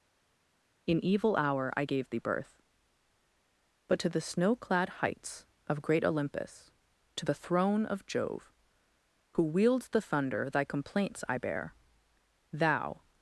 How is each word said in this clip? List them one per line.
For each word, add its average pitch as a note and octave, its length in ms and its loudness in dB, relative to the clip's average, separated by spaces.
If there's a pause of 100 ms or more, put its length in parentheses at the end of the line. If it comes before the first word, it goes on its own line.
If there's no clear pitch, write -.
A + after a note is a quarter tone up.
(840)
in E3 180 2
evil G3+ 320 2
hour C#3 400 0
I C#3+ 80 0
gave C#3 280 -2
thee A#2 80 -4
birth! - 420 -4 (1300)
But F#3 140 2
to F3 100 0
the E3 120 -2
snow G3 340 2
clad F#3 340 0 (100)
heights - 460 -6 (220)
Of D3 140 -2
great D#3 220 2
Olympus, - 680 -4 (420)
to - 100 -8
the - 160 -2
throne G3 460 2
of G3 220 -6
Jove, - 440 -4 (840)
Who F3 100 2
wields G3+ 460 2
the D#3+ 120 2
thunder, C3+ 480 -2
thy C#3+ 160 0
complaints - 640 -4
I B2+ 80 0
bear. F#2 400 -4 (760)
Thou D3 500 0 (200)